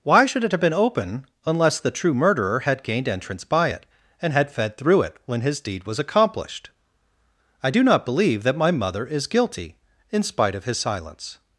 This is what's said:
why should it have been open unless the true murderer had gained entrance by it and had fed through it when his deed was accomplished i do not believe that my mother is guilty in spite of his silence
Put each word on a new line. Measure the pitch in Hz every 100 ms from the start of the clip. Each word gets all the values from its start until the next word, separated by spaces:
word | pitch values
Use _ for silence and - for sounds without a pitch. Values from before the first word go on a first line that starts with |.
why | 143 190
should | 262 262
it | 226
have | 180
been | 170
open | 165 233 240 90 120 - _
unless | - 165 165 -
the | 127
true | - 180
murderer | 123 151 151 95 120
had | - 135
gained | - 113 127
entrance | 95 - 95
by | - 160 165
it | 85 _ _ _ _
and | 165
had | 143 147
fed | - 110 -
through | 139 190
it | 82 -
when | - 120
his | 127 147
deed | - 95
was | 95 110
accomplished | 143 214 220 98 - - - _ _ _ _ _ _ _ _ _
i | 131
do | 202
not | 262 156
believe | - 131 202 104
that | 120 151
my | 156
mother | 165 95 98 123
is | 151 139
guilty | 233 240 - 85 _ _ _ _
in | 214
spite | 202 - 107
of | 95
his | 123 117
silence | 120 101 80 - - - _